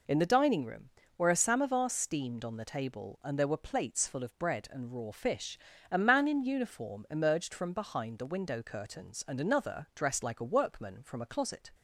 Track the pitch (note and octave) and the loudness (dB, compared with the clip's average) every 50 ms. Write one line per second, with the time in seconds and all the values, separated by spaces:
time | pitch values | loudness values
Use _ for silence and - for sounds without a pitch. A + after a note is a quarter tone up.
0 | _ - C#3 D3+ F3 E3+ A#3+ C4 C#4+ D4+ A#3 D#3 B2+ A2+ A2+ G#2+ G#2+ - _ - | _ 2 4 4 6 6 6 6 8 6 4 2 0 -4 -8 -12 -14 -18 _ -20
1 | _ _ _ - F3 F3 F3 E3+ - - A#3 B3+ C#4+ C4 C4 B3+ B3+ B3 - - | _ _ _ 2 4 6 6 6 4 4 4 2 2 2 2 2 2 2 0 -2
2 | - - E3 D3 C3+ B2 A#2+ A#2 B2 A#2 A2+ A2 A2 - - C#3+ C3+ B2+ - G#2+ | -2 -2 -2 -2 -2 -2 -4 -4 -6 -6 -6 -6 -8 -6 -4 -2 -4 -2 -4 -6
3 | G2+ G2+ - _ - C#3 C#3+ C#3+ C#3+ C#3 D#3 D3+ - - - B3+ D#3+ A#2 _ - | -10 -10 -12 _ -6 -2 2 2 2 2 2 -2 -4 -2 -2 0 -2 0 _ -2
4 | - - - C3+ B2 A#2 _ _ F3 F3 C#3+ G#2+ - - - C3+ B2 A#2+ B2 B2 | -2 -2 -2 -6 -6 -6 _ _ 0 0 0 -2 -4 -8 -8 -8 -8 -6 -6 -6
5 | A2+ G#2+ G2+ - - B3+ D#3+ G#2 - - - - - - - - - - F#3 F3+ | -6 -6 -8 -2 -2 -2 -2 -2 -6 -10 -12 -14 -18 -20 -20 -20 -8 -2 0 2
6 | G3+ A#3 B3+ C#4 C#4+ D4+ D4+ C#4+ B3+ B3+ C#4 C4+ A#3+ - - - A#2 G#2+ G#2 G#2 | 6 6 6 6 6 2 2 0 0 0 0 0 -2 -4 -6 -10 -8 -8 -8 -10
7 | G#2+ _ D3+ D#3 D#3+ D#3 D#3 E3+ - - - - F3+ F3 F3+ A3 G#3 - - C3+ | -10 _ -2 2 4 4 4 4 0 -6 -6 -6 -6 -4 -4 -6 -8 -4 -4 -4
8 | A2+ A2+ A#2 G#2 B2 C#3 F3 F#3+ F#3+ E3 B2+ A#2 A2+ - - G#2+ G#2 - - - | -4 -4 -6 -8 -6 -4 -2 -4 -2 -2 -4 -6 -6 -8 -8 -8 -8 -8 -12 -14
9 | F#2 F#2 G#2+ - - - C#3 B2+ D3 G3 C#4 C#4+ - G#2+ F#2+ - D3+ _ _ - | -14 -12 -12 -12 -8 -6 -4 -2 2 2 2 2 2 -2 -8 -8 -12 _ _ -2
10 | D#3 C#3 - - - A#2+ A2+ - A#2 A#2+ F#3+ C4+ C#4 - - - A2+ G2 F#2 A2+ | 0 0 0 0 -2 -4 -4 -4 -4 2 2 2 2 2 -4 -8 -10 -10 -10 -14
11 | B2+ - - A#2+ A#2+ _ - D4 C#4 - - - - - - _ | -12 -10 -8 -8 -8 _ -4 -4 -4 -4 -6 -10 -16 -20 -20 _